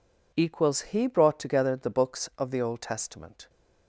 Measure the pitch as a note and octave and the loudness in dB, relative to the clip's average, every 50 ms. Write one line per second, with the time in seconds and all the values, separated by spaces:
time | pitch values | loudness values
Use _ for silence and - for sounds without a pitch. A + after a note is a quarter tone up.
0 | _ _ _ _ _ _ _ - E3 D#3+ - - E3 D3 C#3 - - - - G#3+ | _ _ _ _ _ _ _ -2 -2 -2 0 0 0 2 2 -2 -8 -4 -2 -2
1 | B3 C4 - F3+ D#3 D3+ D3 - - C3 - C3+ C3 C3+ C3 C3 - A#2+ G#2 C3 | -2 0 4 6 6 6 4 0 -6 0 0 2 2 2 -2 -2 -4 -2 2 2
2 | B2+ B2+ - - - - _ - C3+ B2+ C3+ B2+ A#2+ A#2 A#2 A#2+ - - A2+ A2 | 0 0 0 -12 -12 -12 _ -6 -6 -4 -2 -2 -2 -4 -4 -8 -8 -8 -8 -8
3 | - - - G2 D#2 F2 - _ - _ _ _ _ _ _ _ _ | -8 -12 -12 -16 -18 -18 -20 _ -20 _ _ _ _ _ _ _ _